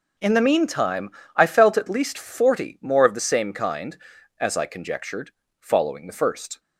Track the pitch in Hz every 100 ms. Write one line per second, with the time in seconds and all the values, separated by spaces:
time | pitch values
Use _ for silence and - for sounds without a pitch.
0 | _ _ 202 226 247 311 320 - 101 95
1 | 101 - - - 165 - 220 220 - 214
2 | 277 - - - 240 254 - - 127 135
3 | 127 110 - 123 104 101 104 73 107 -
4 | - - _ _ 107 90 82 92 85 71
5 | - 98 - _ _ _ - 101 76 69
6 | 87 - 131 - - - _